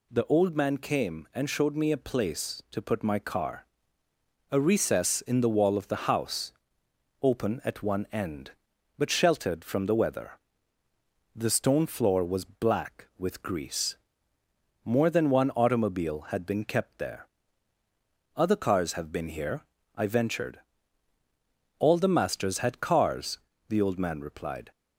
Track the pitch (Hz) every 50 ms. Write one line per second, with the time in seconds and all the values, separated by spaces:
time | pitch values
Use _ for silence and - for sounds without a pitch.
0 | _ _ 117 117 113 - 135 160 185 190 156 151 143 139 139 139 - - 147 139
1 | 120 90 80 80 76 _ _ 120 139 143 - - 147 147 143 151 156 151 151 -
2 | _ - - 127 110 85 73 - - - - - _ _ - - - - 117 107
3 | - 107 104 101 _ - - 92 78 65 - - _ _ _ _ _ _ _ _
4 | _ _ _ _ _ _ _ _ _ _ 143 139 139 165 208 196 - - 110 90
5 | 90 - - - - - 123 127 120 117 110 104 104 101 101 101 95 _ 107 -
6 | - - 127 90 65 - - - - - _ _ _ _ _ _ _ _ _ _
7 | _ _ _ _ - 135 120 - - 104 113 135 - 113 - - - 104 98 98
8 | 104 - - 110 101 82 76 67 65 - - _ _ _ _ _ _ _ _ -
9 | 147 - - - - 175 160 - - 95 85 80 - - - 101 98 95 110 113
10 | 101 78 - - 57 - - _ _ _ _ _ _ _ _ _ _ _ _ _
11 | _ _ _ _ _ _ _ 113 113 113 - - - 135 135 151 160 - - -
12 | 123 101 92 92 87 87 92 95 90 - - _ 113 113 107 92 76 - _ -
13 | - _ _ - 90 92 - - - - 95 78 67 64 - - - - - _
14 | _ _ _ _ _ _ _ _ _ _ _ _ _ _ _ _ _ 110 117 131
15 | 156 170 160 170 160 143 131 131 131 135 - 117 120 120 127 117 110 104 90 92
16 | 85 78 76 76 - - - 95 87 87 101 104 107 - - 120 - _ _ -
17 | 76 64 57 - - _ _ _ _ _ _ _ _ _ _ _ _ _ _ _
18 | _ _ _ _ _ _ _ - 156 175 208 - - 123 104 92 87 80 - 85
19 | 82 78 80 87 82 82 80 80 73 76 117 151 _ _ _ _ _ _ _ -
20 | 110 101 104 120 117 113 - - 123 127 123 - _ _ _ _ _ _ _ _
21 | _ _ _ _ _ _ _ _ _ _ _ _ _ _ _ _ 139 147 170 170
22 | 180 196 185 139 101 92 - - - 95 95 - - 123 - _ - - 175 151
23 | 113 80 64 64 - - - _ _ _ _ _ _ _ 110 107 101 98 92 90
24 | 92 85 80 73 71 73 _ - - 76 67 62 58 - _ _ _ _ _